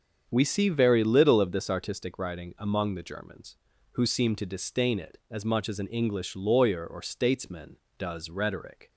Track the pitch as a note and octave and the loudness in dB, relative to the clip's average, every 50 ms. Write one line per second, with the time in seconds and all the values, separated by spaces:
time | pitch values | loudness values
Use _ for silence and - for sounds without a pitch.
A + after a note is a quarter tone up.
0 | _ _ _ _ _ _ A#2 A#2+ C#3+ - - - G3+ G3+ E3 C#3+ B2+ B2 B2 A2+ | _ _ _ _ _ _ 2 2 2 2 2 2 2 2 4 4 6 6 6 6
1 | A2 A2 A2+ C3+ D#3 D3+ B2 G#2+ G2 F2+ F#2 F#2+ - - F#2+ F#2 - - F#2+ - | 6 6 6 6 8 8 8 6 4 2 0 -4 -2 -2 -4 -2 -2 -6 -8 -6
2 | - F#2 - - F#2+ F2 F2 F2 F2 F2 - - G#2 G#2 G#2 G#2 G#2 G#2 G2 F2 | -8 -10 -8 -6 -6 -6 -6 -8 -10 -12 -12 -8 -4 -2 0 0 0 0 -2 -6
3 | E2 - - - D#2+ - - - - - - _ _ _ _ _ _ _ _ - | -8 -10 -14 -14 -14 -16 -20 -20 -20 -20 -20 _ _ _ _ _ _ _ _ -2
4 | B2 - - - B2 A#2 G#2+ - G#2+ F2+ F#2+ F#2 - - _ B2+ B2 B2 A#2 F#2+ | -2 0 0 0 0 0 0 -2 -4 -8 -8 -8 -10 -6 _ 0 0 0 0 -2
5 | D#2+ - - _ _ _ A2 G#2+ F#2+ A2 A2 A2 G2+ - G2+ G2 F#2+ - - A#2 | -6 -10 -18 _ _ _ -12 -6 -2 -2 -2 -2 -2 -4 -6 -6 -8 -6 -2 -2
6 | A#2 A2+ G2+ F#2+ F2+ - - F#2 F#2+ G#2 A#2 C3 B2+ A2 F2+ E2 E2+ - - E2+ | -2 -2 -2 -4 -6 -8 -10 -6 0 2 4 4 4 2 2 -2 -8 -12 -12 -12
7 | - - - _ B2 A#2+ C3+ - - - F2 D#2+ D2+ - - _ _ _ _ _ | -12 -12 -6 _ 0 0 0 -2 -6 -14 -14 -14 -14 -18 -20 _ _ _ _ _
8 | G2 F2 E2 E2 E2 E2+ E2+ F#2+ G#2 G#2+ F#2+ E2+ - - - _ - _ _ | -8 -8 -8 -10 -12 -10 -6 -4 -2 -2 -2 -6 -10 -14 -20 _ -20 _ _